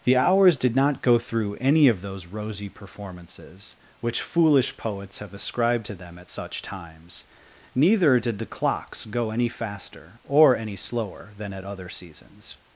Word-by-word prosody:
The 125 +1 +4
Hours 185 +3 +6
did 125 -2 +1
not 140 +1 +2
go 120 -2 +5
through 115 -3 -3
any 145 +3 +6
of 110 -8 +3
those 95 -2 -7
rosy 105 +2 -6
performances, 95 -1 -11 0.2
which 120 0 -1
foolish 155 -5 +3
poets 100 -3 -6
have 105 -1 -10
ascribed 115 +3 0
to 105 - -6
them 85 -1 -13
at 90 0 -9
such - - -4
times; 85 -3 -8 0.5
neither 150 - +5
did 115 -2 -2
the 115 - -4
clocks - - -2
go 115 0 -2
any 120 +2 +1
faster, 100 - -8
or 145 -2 +6
any 110 -3 -6
slower, 105 0 -4
than 105 -2 -6
at 95 0 -8
other 95 -2 -8
seasons. 85 -4 -7
110 Hz, 165 wpm, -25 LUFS, 95-125 Hz, 0.5 s, Hours